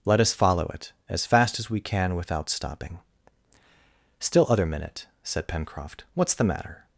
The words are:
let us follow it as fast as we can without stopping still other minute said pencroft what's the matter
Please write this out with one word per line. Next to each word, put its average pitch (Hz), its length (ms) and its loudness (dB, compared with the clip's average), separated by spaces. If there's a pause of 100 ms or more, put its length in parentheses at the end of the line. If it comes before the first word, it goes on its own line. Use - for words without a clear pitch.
let 107 140 6
us 110 140 4
follow 90 400 2
it - 200 -16 (140)
as - 180 -4
fast 120 360 2
as 110 100 -8
we 107 120 -2
can 92 340 0
without 85 340 -4
stopping - 520 -6 (1200)
still - 280 4
other 101 180 4
minute 78 400 -8 (160)
said - 260 -6
pencroft 76 560 -8 (100)
what's 175 200 0
the - 100 2
matter - 400 -4 (120)